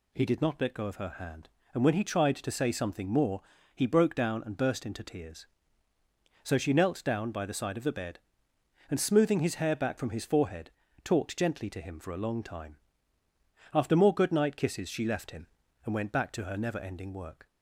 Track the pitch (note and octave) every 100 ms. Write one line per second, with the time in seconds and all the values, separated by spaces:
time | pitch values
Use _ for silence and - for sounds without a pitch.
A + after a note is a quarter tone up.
0 | _ - B2+ A#2 D#3 - C3 - G#2 -
1 | F#2+ - F2 D#2+ - _ _ B2+ C3+ D#3+
2 | G#3 F3+ D3 C3 - - B2+ - A2 G2
3 | F#2 B2 B2+ F#2+ _ _ _ - B2 D#3+
4 | E3 - A2+ A2 - G2+ C3 B2 A2 G2
5 | - G2 D#2+ D#2+ - _ _ _ _ _
6 | _ _ _ _ - C3+ - C#3 F#3 -
7 | - G#2+ A2+ G#2+ G2 G2+ G#2 G2+ C3+ G2
8 | F2+ - _ _ _ _ _ _ - C#3
9 | - G#3 G#3+ G3+ E3 - D#3+ D3+ B2+ -
10 | B2 A2 - D3+ D3 E2+ - _ _ _
11 | - E3 - - F3 D3 G#2+ - F#2 D#2+
12 | F#2+ F2 A2 A#2 G#2 E2+ D#2 D2+ _ _
13 | _ _ _ _ _ _ - D#3 C3+ E3
14 | G3+ F#3+ F3+ D#3+ D3 - - - F#2 -
15 | A2+ G#2 - E2 D#2+ _ _ _ - G#2+
16 | G#2 C#3+ G#2 - F#2 G2 A2+ A2 F#2 F#2
17 | F#2+ F#2+ E2 D2+ - _